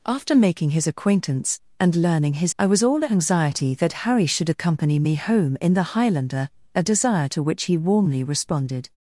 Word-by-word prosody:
After 270 Hz, +7 st, -2 dB
making 185 Hz, -, +3 dB
his 160 Hz, +1 st, 0 dB
acquaintance, 160 Hz, -5 st, -1 dB, 0.2 s
and 180 Hz, -2 st, +2 dB
learning 160 Hz, -4 st, +1 dB
his 175 Hz, +1 st, -1 dB
I 200 Hz, -, +1 dB
was 205 Hz, +4 st, +3 dB
all 295 Hz, +5 st, +2 dB
anxiety 160 Hz, -, 0 dB
that 170 Hz, -, -3 dB
Harry 235 Hz, -8 st, +2 dB
should 170 Hz, +4 st, -1 dB
accompany 155 Hz, -2 st, 0 dB
me 155 Hz, +1 st, +1 dB
home 155 Hz, -4 st, 0 dB
in 175 Hz, +1 st, +2 dB
the 190 Hz, 0 st, +2 dB
Highlander, 145 Hz, -, -2 dB, 0.2 s
a 185 Hz, -, 0 dB
desire 215 Hz, -, +2 dB
to 155 Hz, -, -3 dB
which 155 Hz, +2 st, -2 dB
he 180 Hz, -2 st, +1 dB
warmly 170 Hz, -6 st, +1 dB
responded. 135 Hz, -2 st, -4 dB
170 Hz, 180 wpm, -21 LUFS, 145-200 Hz, 0.2 s, making